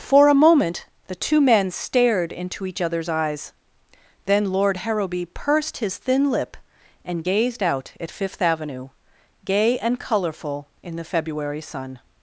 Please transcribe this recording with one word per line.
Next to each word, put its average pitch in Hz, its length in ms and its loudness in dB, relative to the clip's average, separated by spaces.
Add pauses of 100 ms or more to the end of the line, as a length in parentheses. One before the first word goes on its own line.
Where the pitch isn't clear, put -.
For 285 260 6
a 294 60 6
moment 277 540 4 (200)
the 185 80 -8
two - 240 0
men 214 320 4
stared 220 640 0
into 180 320 -8
each 185 160 -6
other's 165 260 -2
eyes. 156 460 -4 (720)
Then 202 260 2
Lord 190 260 0
Harrowby 185 480 -4
pursed - 520 -2
his 196 200 -4
thin 277 320 0
lip 175 280 -2 (480)
and 170 180 -4
gazed 214 420 0
out 143 380 -2
at - 100 -8
Fifth - 300 -6
Avenue, 151 480 -2 (560)
gay 214 340 2
and 240 200 -2
colorful 156 680 -4 (140)
in 170 120 -10
the 165 100 -6
February 151 560 -4
sun. 131 380 -10 (240)